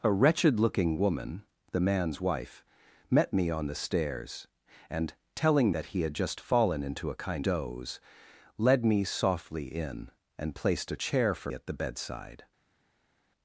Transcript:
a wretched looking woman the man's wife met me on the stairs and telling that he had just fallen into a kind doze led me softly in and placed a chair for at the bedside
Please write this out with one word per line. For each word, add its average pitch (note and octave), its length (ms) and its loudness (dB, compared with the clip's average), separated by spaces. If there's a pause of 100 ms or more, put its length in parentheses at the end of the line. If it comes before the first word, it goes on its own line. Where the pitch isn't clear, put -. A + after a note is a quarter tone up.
a A2 80 4
wretched B2+ 480 4
looking F#2 380 2
woman E2 460 0 (300)
the F#2 60 2
man's F2+ 400 2
wife D#2+ 460 -4 (460)
met C#3 200 4
me F2+ 200 2
on D#2+ 160 -2
the C#2+ 80 -4
stairs C#2 720 -4 (420)
and E2 240 -2 (220)
telling D3 360 4
that E2 180 0
he F#2 140 -2
had D#2+ 120 0
just - 280 -2
fallen F#2+ 420 2
into C#2+ 260 -4
a - 160 -8
kind E2 220 -2
doze B1+ 580 -4 (560)
led A#2+ 300 2
me G#2 180 4
softly E2 600 -2
in B1+ 460 -6 (260)
and D#2+ 180 -4
placed - 360 -2
a D2 40 -4
chair A2+ 400 0
for - 180 -6
at C2 140 -10
the D#2+ 80 -6
bedside A#1+ 720 -8 (1000)